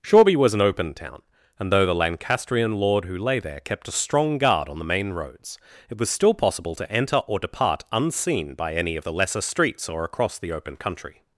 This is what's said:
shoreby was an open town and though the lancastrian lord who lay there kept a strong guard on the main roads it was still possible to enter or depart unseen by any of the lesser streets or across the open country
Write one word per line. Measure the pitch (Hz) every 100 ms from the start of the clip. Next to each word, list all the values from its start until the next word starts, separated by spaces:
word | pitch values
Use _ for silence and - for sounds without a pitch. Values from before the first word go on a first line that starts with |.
shoreby | - 208 202
was | 165 127
an | 104
open | 101 92 85
town | - 73 - _ _ _ _
and | 98
though | 98
the | 95
lancastrian | 87 82 85 - 123 - 120 113
lord | 104 101 101
who | 92 92
lay | 117 131
there | 82 73
kept | - 104 -
a |
strong | - - 147 156 147
guard | 135 87 -
on | 78
the |
main | 80 92 101
roads | 87 71 64 - - _ - _
it | 113
was | 117
still | - 208
possible | 220 101 - 85
to | 82 95
enter | 110 135 143 -
or | 101
depart | - - 120 76 -
unseen | 113 160 - - 127 73
by | 65 82
any | 80 87
of | 80
the | 85
lesser | 82 95 -
streets | - - 151 - -
or | 82
across | 82 - 117 -
the | 85
open | 78 - 69
country | - 90 71 _ _